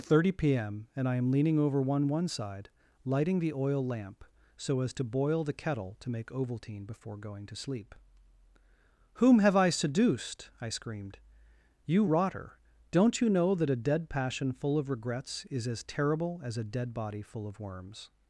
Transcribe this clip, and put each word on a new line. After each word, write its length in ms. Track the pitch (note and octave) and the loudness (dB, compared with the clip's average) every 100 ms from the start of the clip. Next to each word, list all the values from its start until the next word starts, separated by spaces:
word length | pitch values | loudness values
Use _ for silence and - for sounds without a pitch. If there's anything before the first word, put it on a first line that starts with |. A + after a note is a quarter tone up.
Thirty 300 | - D#3+ F3+ | 6 6 6
P 260 | F3+ D3+ C3 | 2 2 2
M 300 | G#2 G#2 A2 | 0 -8 -8
and 120 | - C3 | -2 0
I 80 | |
am 140 | B2+ B2 | 2 2
leaning 300 | C#3 D#3 D3+ | 4 4 4
over 200 | D3 C#3 | 2 2
one 280 | C3+ C#3+ C#3+ | 0 2 0
one 200 | D3+ F3 | 0 -2
side 420 | - G#2 G2 - _ _ _ | -4 -8 -10 -14 _ _ _
lighting 320 | B2+ C3+ D#3 F#3+ | -2 0 2 2
the 160 | E3 | 0
oil 320 | C3+ C3+ C#3+ | 0 0 0
lamp 400 | B2+ A#2 G2 G2+ - _ _ _ | -2 -4 -8 -14 -20 _ _ _
so 220 | - C3 | -2 0
as 140 | B2+ | -2
to 100 | - | -4
boil 400 | B2 B2+ C#3+ E3 | -4 0 0 0
the 100 | D3+ | -2
kettle 440 | - E3 B2+ F#2 G#2+ | -4 -4 -4 -6 -10
to 100 | B2 | -8
make 220 | A2+ A2+ | -6 -6
Ovaltine 560 | C3 B2+ A#2 - G#2 G2+ | -6 -4 -6 -10 -12 -12
before 300 | A2 A2 G#2 | -14 -12 -12
going 280 | G#2+ G2+ G2+ | -12 -12 -12
to 100 | G#2+ | -12
sleep. 360 | - B2+ - - _ _ _ _ _ _ _ _ _ _ _ | -8 -8 -10 -20 _ _ _ _ _ _ _ _ _ _ _
"Whom 240 | - B3 A#3+ | 4 6 8
have 180 | G3+ F#3+ | 8 6
I 140 | F#3 | 4
seduced?" 800 | - D#3 C#3+ A#3+ B2 - - - _ | 2 0 2 2 2 -6 -14 -18 _
I 80 | A2+ | -10
screamed. 500 | - - G#2+ G2 - - - - _ _ _ | -8 -8 -10 -10 -14 -20 -20 -20 _ _ _
"You 200 | - F3+ | 0 2
rotter, 560 | G#3 D#3 F#3+ - - - _ _ _ | 4 2 0 -4 -14 -20 _ _ _
don't 320 | E3 A3 - | 6 6 4
you 80 | A#3 | 4
know 240 | F#3+ F3 | 4 4
that 160 | F#3+ D3+ | 2 2
a 120 | B2+ | 2
dead 280 | A#2 D3+ E3 | 2 0 0
passion 420 | C#3 C3 - C3+ | -2 -2 -2 -4
full 240 | B2+ C#3+ D3 | -2 0 0
of 140 | C#3 | -2
regrets 560 | B2 A#2 A#2+ - - - | -4 -4 -6 -8 -12 -6
is 200 | C3+ A#2 | -4 -4
as 160 | A2+ | -6
terrible 600 | - - C#3+ D#3 E3+ F3 | -6 -2 0 0 -2 -6
as 140 | B2 A2+ | -6 -6
a 60 | |
dead 280 | G#2+ B2 B2 | -4 -4 -4
body 300 | A#2 G#2+ G#2 | -6 -6 -8
full 240 | G2+ A#2 G#2 | -10 -10 -10
of 120 | G2+ | -8
worms? 520 | G2+ F#2 F#2+ A2+ - _ | -10 -10 -14 -16 -18 _